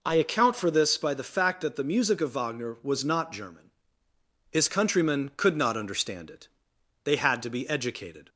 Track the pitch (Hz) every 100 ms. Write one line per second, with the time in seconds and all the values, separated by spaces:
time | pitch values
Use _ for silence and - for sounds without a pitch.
0 | - 165 160 214 240 233 175 156 151 -
1 | 151 135 127 - 185 180 156 - 139 214
2 | 214 180 147 135 117 117 117 117 135 135
3 | 139 165 156 104 95 82 _ _ _ _
4 | _ _ _ _ _ 156 147 196 214 185
5 | 160 143 139 - 196 156 123 110 101 98
6 | - 92 80 - - _ _ _ _ _
7 | - 147 143 120 120 123 135 147 120 -
8 | 92 76 71